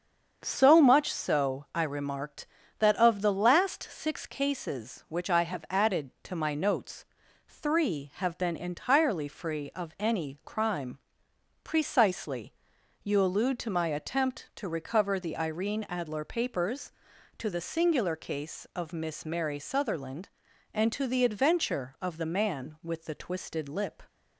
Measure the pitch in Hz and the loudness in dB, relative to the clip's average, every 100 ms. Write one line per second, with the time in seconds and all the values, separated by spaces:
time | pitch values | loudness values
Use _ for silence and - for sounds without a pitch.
0 | _ _ _ _ - - 269 330 269 285 | _ _ _ _ -8 6 8 10 10 8
1 | - - - 151 139 135 143 170 156 143 | 4 -6 0 2 2 -2 -6 -2 -2 -2
2 | 143 139 147 - - _ _ _ 208 208 | -4 -4 -6 -10 -18 _ _ _ 2 6
3 | 233 202 208 190 220 311 381 - - - | 4 6 0 4 4 6 2 -4 -12 -6
4 | 311 - - - 285 277 - 135 110 - | -4 -4 -10 -4 -2 -2 -4 -6 -8 -16
5 | _ 165 175 170 160 165 - 190 214 180 | _ -6 0 0 0 -6 -4 0 2 0
6 | 143 _ - 175 151 147 190 160 - - | -4 _ -8 -2 -2 0 0 0 -4 -16
7 | - _ _ _ _ - 294 320 285 151 | -18 _ _ _ _ -6 0 2 2 -2
8 | 139 - 185 - 180 170 175 175 - 285 | -6 -4 -4 0 -2 -2 -6 -6 2 4
9 | 311 180 147 - 165 151 143 - 165 - | 4 0 -4 -6 -4 -4 -6 -8 -10 -2
10 | 208 220 147 139 - - 220 170 127 131 | -2 0 -4 -8 -10 -4 -2 -2 -6 -10
11 | _ _ _ _ _ _ - 320 294 - | _ _ _ _ _ _ -2 -2 2 4
12 | 185 180 - 127 101 _ _ _ _ _ | 4 2 -6 -6 -8 _ _ _ _ _
13 | 196 202 185 190 247 254 233 180 170 151 | 0 2 4 2 0 -2 -2 0 0 -2
14 | - 269 262 - - - 185 165 - 226 | -2 0 0 -4 -18 -10 -4 -4 0 0
15 | 196 190 175 - 160 156 202 214 - 175 | 2 -2 -2 -4 -4 -2 -4 -4 -4 -6
16 | 156 156 151 233 247 - 180 277 - _ | -4 -6 -4 -4 -2 -2 -2 -4 -10 _
17 | _ - - - 214 175 - - 349 302 | _ -20 -20 -6 -4 -4 -4 2 2 4
18 | 190 160 - 143 156 - - - 160 165 | 0 -2 -4 -6 -6 -12 -10 -8 -6 -4
19 | 160 - 156 170 160 147 - 269 254 165 | -4 -6 -6 -2 -2 -4 -4 -2 -2 -4
20 | 131 135 196 _ _ _ _ 208 220 - | -4 -8 -10 _ _ _ _ -2 0 0
21 | 262 254 247 208 277 349 - 160 127 - | -2 2 2 2 2 2 0 -2 -4 -6
22 | 185 160 160 180 214 143 139 151 165 165 | -6 -4 -2 0 0 -2 -8 -10 -6 -6
23 | - 151 - 185 - 160 143 160 202 - | -6 -10 -6 -6 -4 -6 -4 -4 -6 -8
24 | - _ _ | -20 _ _